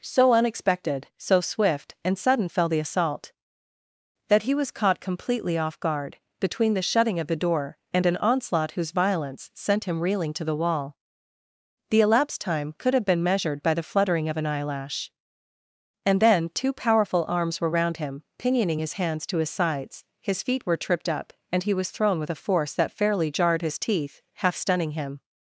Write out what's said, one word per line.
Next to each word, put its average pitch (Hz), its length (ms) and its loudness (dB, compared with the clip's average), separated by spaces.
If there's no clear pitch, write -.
So 254 320 4
unexpected, 185 720 0
so 185 240 2
swift 175 520 0
and 190 140 0
sudden 254 320 0
fell 170 180 0
the 160 120 0
assault, 156 520 -2
that 208 160 4
he 262 120 0
was 285 160 -2
caught 196 280 0
completely 180 600 -4
off 156 200 -4
guard: 147 380 -4
between 220 340 2
the 190 80 0
shutting 226 380 0
of 156 80 -4
the 165 80 0
door 156 420 -2
and 180 140 2
an 175 100 2
onslaught 190 540 0
whose 165 180 -4
violence 175 640 -2
sent 208 300 -2
him 165 160 -2
reeling 175 340 -2
to 160 120 -6
the 156 100 0
wall, 151 420 -2
the 220 100 6
elapsed 220 400 2
time 151 380 -4
could 254 160 0
have 233 100 2
been 175 160 2
measured 170 400 0
by 160 140 2
the 160 80 -2
fluttering 180 440 0
of 156 100 -2
an 156 100 -2
eyelash. 147 640 -6
And 196 160 2
then 180 300 4
two 269 240 -4
powerful 220 540 2
arms 170 340 -2
were 165 80 0
round 170 280 0
him, 143 260 -6
pinioning 220 400 0
his 156 160 -4
hands 170 320 -4
to 180 120 -2
his 160 120 0
sides, 156 560 -4
his 196 200 -4
feet 254 240 -2
were 170 120 2
tripped - 320 -2
up, 147 240 -6
and 180 140 0
he 202 100 0
was 185 160 -2
thrown 202 300 0
with 151 100 -6
a 165 60 -4
force 170 400 -2
that - 180 0
fairly 196 380 0
jarred 170 320 0
his 156 160 -4
teeth, 165 420 -4
half 180 200 -2
stunning 175 360 0
him. 143 300 -6